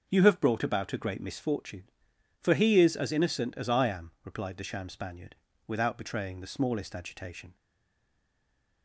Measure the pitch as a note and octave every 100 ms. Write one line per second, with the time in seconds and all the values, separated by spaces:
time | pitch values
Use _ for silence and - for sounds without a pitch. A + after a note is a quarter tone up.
0 | _ F#3+ G3 F#3 C3+ A2+ - G2+ G2+ A2+
1 | G#2+ F#2+ F#2+ - - D3 - F#2+ - _
2 | _ _ _ _ - D3 A3 G3+ E3+ D#3+
3 | C3 D3+ E3 - A#2+ - B2 A#2+ B2 F2+
4 | E2 _ G2 - F#2+ F#2 F#2+ G2+ F#2 -
5 | F#2+ F2 F2+ - _ _ - A2 A#2 -
6 | - A2+ G2 F#2 F#2+ - B2+ A2+ F#2+ F2+
7 | F2 - F#2 - F2 _ _ _ _ _
8 | _ _ _ _ _ _ _ _